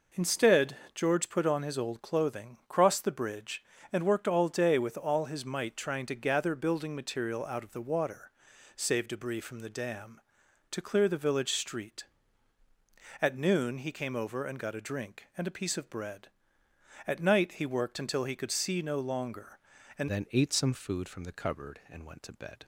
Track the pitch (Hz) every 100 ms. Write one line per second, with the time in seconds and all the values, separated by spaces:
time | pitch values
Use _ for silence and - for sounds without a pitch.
0 | _ - 175 - 233 170 135 - - -
1 | 165 170 - 185 160 147 143 139 117 113
2 | - 160 156 110 117 123 _ - 190 -
3 | 202 135 113 104 110 - _ - - 185
4 | 175 202 208 175 170 175 170 143 120 -
5 | 156 151 147 151 127 135 113 - - 135
6 | 127 123 131 139 165 147 160 165 156 147
7 | 131 131 117 113 120 120 113 123 120 165
8 | 156 104 - _ _ - - - - 123
9 | 117 117 120 113 - 120 110 110 123 104
10 | 110 117 _ _ _ _ _ - - 202
11 | 202 165 147 139 127 - - 123 107 -
12 | - _ _ _ _ _ _ _ _ _
13 | - - 147 131 156 185 123 135 151 -
14 | 139 123 107 123 139 135 110 110 107 139
15 | 101 - - - 180 - 185 - 143 113
16 | 104 98 - _ _ _ _ _ _ -
17 | - 143 170 208 175 - 147 127 123 -
18 | 135 143 127 127 127 - - 180 156 143
19 | 127 131 123 107 104 - _ - - -
20 | 143 101 101 123 143 - 135 127 - 92
21 | 90 - 90 - - 78 71 - - 73
22 | 80 82 - - - -